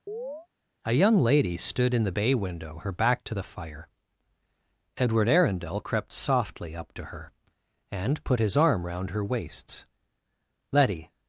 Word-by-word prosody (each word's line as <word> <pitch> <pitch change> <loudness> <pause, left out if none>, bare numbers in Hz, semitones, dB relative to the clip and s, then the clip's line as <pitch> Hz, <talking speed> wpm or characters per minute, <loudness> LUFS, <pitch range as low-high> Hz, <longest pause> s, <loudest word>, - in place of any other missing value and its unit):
A 115 - -1
young 200 - +6
lady 125 -8 +3
stood 125 +6 +1
in 120 -2 +2
the 100 - -1
bay 105 +8 +1
window 85 -7 -6
her 100 +3 -6
back 125 +7 +1
to 110 - -5
the 100 -3 -4
fire. 80 -4 -12 1.1
Edward 115 -3 +2
Arundel 135 - +2
crept - - -4
softly 85 -1 0
up 85 - -10
to - - -9
her, - - -13 0.6
and 105 +10 -2
put 125 -4 +1
his 110 +3 +1
arm 145 - +4
round 90 +2 -5
her 105 -1 -3
waists. 120 +2 -5 0.9
"Letty!" 100 - +2
105 Hz, 150 wpm, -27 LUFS, 90-125 Hz, 1.1 s, young